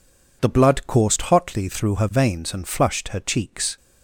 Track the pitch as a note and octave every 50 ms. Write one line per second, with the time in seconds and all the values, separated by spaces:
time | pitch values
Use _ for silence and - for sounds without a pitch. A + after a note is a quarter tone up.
0 | _ _ _ _ _ _ _ _ - A2+ - B2+ C3 C3+ C#3 - - - - A#2+
1 | A2 G#2 - - - - F3 F3 - - - A2 F#2+ F2+ - - - G#2+ G2+ -
2 | A2+ G2+ G#2 C3 C3+ A#2 F2+ E2 E2 - - F#2+ E2+ - - - C#3+ A2+ - -
3 | - - - F#2+ - - - C3 G2 - _ - - - - _ _ _ _ _